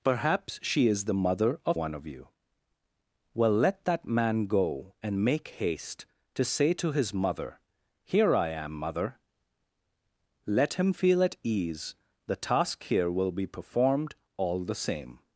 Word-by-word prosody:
Perhaps 150 +10 +1
she 135 -5 +3
is 100 -2 +1
the 105 - 0
mother 95 - +1
of - - +1
one 80 -1 -3
of 75 +1 -10
you. 65 -3 -12 1.1
Well, 115 -1 +4
let 190 - +2
that 175 -2 0
man 115 -2 +1
go, 95 -3 0
and 100 -1 -1
make 150 +7 +1
haste, 80 -2 -5 0.3
to 130 - +1
say 145 +6 +3
to 170 -3 -2
his 135 -9 0
mother: 95 0 -3 0.4
'Here - - +4
I 80 - +1
am, 75 -1 -6
mother!' 80 +1 -4 1.3
Let 130 +8 +2
him 185 +1 +2
feel 185 0 +4
at 180 - +1
ease, 90 -9 -3 0.3
the - - -2
task - - 0
here 85 -1 +1
will 95 +1 0
be 95 +2 -3
performed 135 +9 0 0.2
all 90 -1 -1
the - - -4
same. 65 -5 -5
105 Hz, 155 wpm, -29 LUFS, 90-140 Hz, 1.3 s, Well